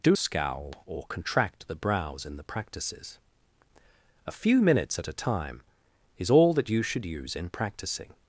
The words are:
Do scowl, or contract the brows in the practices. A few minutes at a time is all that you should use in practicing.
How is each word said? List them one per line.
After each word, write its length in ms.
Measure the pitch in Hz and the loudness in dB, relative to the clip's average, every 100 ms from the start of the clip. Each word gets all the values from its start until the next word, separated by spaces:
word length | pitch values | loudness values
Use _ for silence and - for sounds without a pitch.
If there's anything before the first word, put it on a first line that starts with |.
Do 120 | 160 196 | 6 4
scowl, 560 | - 82 73 65 73 69 - | 2 -2 -2 -4 -10 -14 -10
or 200 | - - | -10 -8
contract 640 | - 87 - 107 _ - | -8 0 0 0 _ -12
the 60 | 104 | -4
brows 500 | 104 101 78 69 73 | 0 0 -2 -8 -10
in 100 | 73 | -12
the 80 | |
practices. 720 | - 113 104 - - - - - _ _ _ _ _ _ _ _ _ _ - | -8 -8 -8 -10 -10 -12 -18 -20 _ _ _ _ _ _ _ _ _ _ -14
A 40 | |
few 280 | - 214 254 | -2 4 6
minutes 400 | 190 127 76 - | 6 4 2 -6
at 80 | 80 | -6
a 60 | |
time 480 | - - 101 71 62 _ _ _ _ _ _ | -4 -2 -2 -4 -10 _ _ _ _ _ _
is 120 | 92 | 6
all 240 | 139 170 156 | 8 8 4
that 140 | 117 | 0
you 120 | 110 | -2
should 240 | 110 127 92 | 0 -4 -6
use 280 | 76 67 | -8 -8
in 140 | - 87 | -8 -8
practicing. 640 | - 104 - - - - _ | -4 -6 -6 -10 -10 -12 _